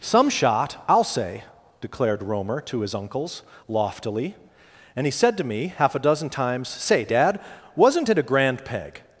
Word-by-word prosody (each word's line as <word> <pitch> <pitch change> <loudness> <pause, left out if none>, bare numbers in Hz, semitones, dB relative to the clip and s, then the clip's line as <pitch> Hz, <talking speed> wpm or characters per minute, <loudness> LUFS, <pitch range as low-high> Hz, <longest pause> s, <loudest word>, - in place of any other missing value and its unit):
"Some 255 +5 +5
shot, 260 -1 +1
I'll 230 - +7
say!" 120 - -5 0.4
declared 105 -1 -2
Romer 105 +4 -4
to 125 -6 -6
his 100 -2 -4
uncles, 130 - -7 0.2
loftily. 110 -4 -3 0.6
And 130 +3 -3
he 145 - +1
said 235 - +3
to - - -1
me 120 +10 -5
half 140 -4 +3
a 140 - -2
dozen 150 +1 +1
times: 125 -1 -3
"Say, - - +1
Dad, - - +3 0.4
wasn't 295 -1 +5
it 220 - +4
a - - +4
grand 130 0 +1
peg?" - - -9
130 Hz, 170 wpm, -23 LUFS, 110-165 Hz, 0.6 s, I'll